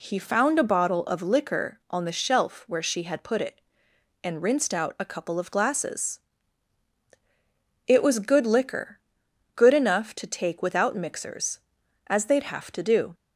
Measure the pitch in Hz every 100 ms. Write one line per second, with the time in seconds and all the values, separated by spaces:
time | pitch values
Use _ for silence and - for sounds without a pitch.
0 | - 196 - 220 277 320 226 185 180 175
1 | - 170 180 262 294 165 - - _ 180
2 | 170 165 - 254 147 - - 165 165 180
3 | 170 160 - 220 160 _ _ _ _ _
4 | _ _ 180 160 185 277 - 175 160 -
5 | 196 - - 170 175 196 226 285 - -
6 | - - _ _ _ _ _ _ _ _
7 | _ _ _ _ _ _ _ _ - 247
8 | 285 226 202 277 233 226 262 - - -
9 | _ _ _ _ _ - 240 294 240 185
10 | 220 - 185 - 180 165 180 180 226 208
11 | 165 - - - - - _ _ _ _
12 | - 208 208 285 - - - - 175 220
13 | 127 - _